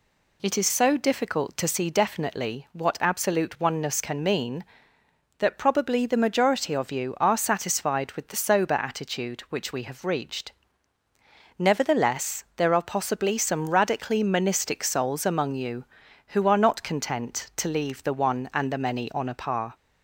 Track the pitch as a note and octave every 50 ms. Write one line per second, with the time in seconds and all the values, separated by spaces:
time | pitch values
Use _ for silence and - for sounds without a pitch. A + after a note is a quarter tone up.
0 | _ _ _ _ _ _ _ _ - G3 - G#3 G3 - - - B3 C4 D4 C4+
1 | - C4+ - - - - - D#3+ C#3 - - - - E3 - - F3+ E3+ D#3 G3+
2 | G#3+ - - - D3+ C3+ - - B2+ A2 A2+ C3+ - _ _ E3+ E3 E3+ - -
3 | E3 F3 F3+ - - G3 E3+ E3 D#3+ D#3 - _ E3+ E3 D#3+ D#3+ D3+ D3 - -
4 | - - D3 C#3+ D#3 F#3 G#3 E3 A#2+ A#2+ B2+ D#3+ F3+ _ - - _ _ _ _
5 | _ _ _ _ _ _ _ _ G#3 G3 - - - C4+ C4 C#4+ B3+ B3+ B3 B3
6 | B3 A#3 B3+ A#3 A3+ A3 G3+ A#3 B3 C4+ C4+ - - - D3+ C#3 C3 - C#3+ C3
7 | B2+ B2+ - - D#3+ F#3+ A3 A3 - - A3 F3+ - F3+ - - - D3+ C#3 C3+
8 | C3+ - - - - _ - - - - G#3 G3+ F#3+ E3 D3+ - - C3 - -
9 | C#3 - - - A#2+ A#2+ A#2+ - - _ - B2+ - - - C3 A#2 A#2 C3 -
10 | - F3+ F3+ C3 G#2+ - - - - - _ _ _ _ _ _ _ _ _ _
11 | _ _ _ _ _ _ _ - - _ _ - F3+ F#3 G#3 - C4+ - D#4 B3
12 | C#3+ A#2+ B2 - - - - - - _ _ - F3 E3 E3+ F3 F3 - - G3+
13 | - - G#3+ - G3 F#3+ G#3+ A3 - - F3+ D#3 D#3 D#3 E3 F#3 G#3 - A3+ -
14 | - - A3 G#3+ G#3+ G3+ F#3 F3+ F#3 G3 F#3+ - - - - _ - - - C#3
15 | B2+ B2+ C#3 D3 - G3 E3+ D#3+ D3 C#3 C3+ C3 B2+ B2 A#2+ B2 C3 _ _ -
16 | - - - _ _ _ - G3+ G3 G3 G3+ G3+ G#3 A3+ - - - - E3 C#3+
17 | - - C3+ A#2 A#2+ A#2+ - - - - _ - - E3+ D#3 D#3 D3 C#3 C3 -
18 | _ D3+ C#3 C3+ C#3 C3 B2+ B2+ B2+ - - D3 C#3 C3+ C#3 C3+ C3+ B2+ B2 B2
19 | A#2+ - - C#3+ B2+ B2+ A#2+ - - C#3+ B2+ A#2 A2 A#2 - _ _ _ _ _